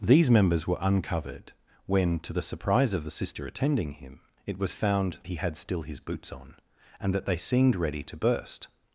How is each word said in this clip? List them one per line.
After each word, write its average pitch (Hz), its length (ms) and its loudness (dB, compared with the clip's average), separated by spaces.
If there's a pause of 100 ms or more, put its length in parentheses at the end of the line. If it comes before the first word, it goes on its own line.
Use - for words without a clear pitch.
These 131 280 6
members 90 340 6
were 90 160 0
uncovered, 85 720 -2 (320)
when, 90 360 2
to - 120 -8
the 87 80 0
surprise 101 540 0
of 78 80 -2
the 76 80 -6
Sister - 340 -4
attending 104 460 -2
him, 67 300 -14 (260)
it 98 100 -6
was 92 160 -2
found 98 520 0
he 90 100 -4
had 85 220 -4
still 85 260 -4
his 73 180 -8
boots - 320 -8
on 67 240 -14 (420)
and 95 160 -2
that 95 120 -2
they 101 100 0
seemed 127 400 2
ready 76 260 -2
to - 140 -12
burst. - 520 -4 (260)